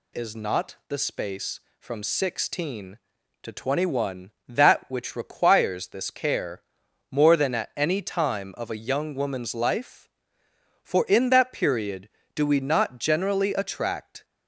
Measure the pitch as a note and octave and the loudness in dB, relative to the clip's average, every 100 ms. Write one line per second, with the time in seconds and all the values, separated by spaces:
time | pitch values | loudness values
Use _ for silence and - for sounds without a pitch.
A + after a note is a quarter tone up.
0 | _ B2 A2+ A2 G#2+ C3+ - - _ C#3 | _ -8 -8 -6 -2 -2 -2 -14 _ -6
1 | - - G#2 G2 - - _ _ - A2 | -4 -4 -6 -6 -8 -10 _ _ -10 -8
2 | G2+ - F#3 - - - D#3+ A2+ F#2+ G#2 | -6 -4 -4 -4 -6 -4 -6 -6 -10 -16
3 | _ _ _ _ - - C3 C#3+ F#3 B2+ | _ _ _ _ -14 -8 -2 0 0 0
4 | G#2 F#2 F#2 _ - A#2+ D3 F#3 - B2+ | -2 -4 -14 _ -6 6 6 6 0 -8
5 | - B2 - - F3 F#3+ A2 F#2 - G2 | -6 -8 -10 0 4 4 2 -4 -8 -10
6 | - - D3+ B2 F2 F2+ _ _ _ _ | -10 -6 -2 -2 -4 -12 _ _ _ _
7 | _ C3+ D#3 E3 C#3 A#2+ - - D3+ G3 | _ 4 6 6 2 -2 -6 -2 0 0
8 | F#3+ - D3 G#2+ G2 F#2+ A2+ A2 A2+ C#3 | -2 -2 0 -2 -6 -10 -8 -6 -2 -2
9 | D#3 C3+ C#3 C3 A#2 A#2 A#2+ F#3 - - | -2 -4 -4 -4 -6 -2 0 0 -6 -20
10 | _ _ _ _ _ _ _ _ _ F3+ | _ _ _ _ _ _ _ _ _ 0
11 | E3 G#3+ B3+ B3+ B3 - D#3+ A#2+ G#2 F#2+ | 4 4 6 4 4 0 0 2 -2 -6
12 | F#2+ _ _ - D3 C#3+ C3+ E3 G#3+ B2+ | -10 _ _ -2 2 2 2 0 0 -2
13 | - D#3 F#3+ G3 G3+ G3 G3 - G#2 E2 | 0 0 0 0 0 -2 -4 -4 -4 -4
14 | _ - _ _ | _ -20 _ _